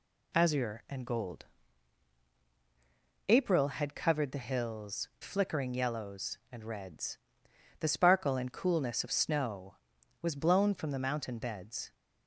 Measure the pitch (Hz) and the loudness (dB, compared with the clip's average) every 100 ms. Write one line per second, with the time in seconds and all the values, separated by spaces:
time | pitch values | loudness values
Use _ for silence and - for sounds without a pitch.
0 | _ _ _ 165 170 147 113 110 - 131 | _ _ _ 4 4 4 -2 -4 -8 -8
1 | 123 117 95 82 - _ _ _ _ _ | -2 -2 -2 -8 -14 _ _ _ _ _
2 | _ _ _ _ _ _ _ _ _ _ | _ _ _ _ _ _ _ _ _ _
3 | _ _ - 247 247 175 139 - 147 - | _ _ 4 4 6 2 2 0 -4 0
4 | - 151 143 135 - 131 117 110 104 - | 0 2 0 -4 -2 -2 -2 -4 -8 -8
5 | - _ - 196 190 151 127 123 123 117 | -10 _ -6 -2 0 0 -2 0 0 -2
6 | 101 98 - - _ 117 110 107 95 76 | -6 -6 -8 -10 _ -10 -6 -6 -6 -8
7 | - - _ _ _ _ - - 156 - | -10 -10 _ _ _ _ -20 -4 -2 4
8 | 175 185 147 131 127 - 180 170 127 - | 6 6 4 0 -4 -2 0 2 0 -4
9 | 117 - - 151 123 98 95 - _ _ | -4 -4 0 0 0 -4 -12 -18 _ _
10 | _ _ 170 143 160 185 208 196 151 135 | _ _ -4 0 4 4 4 0 -2 -2
11 | 131 151 - 117 120 104 101 - - _ | -2 -2 -4 -4 -4 -6 -8 -10 -12 _
12 | _ _ | _ _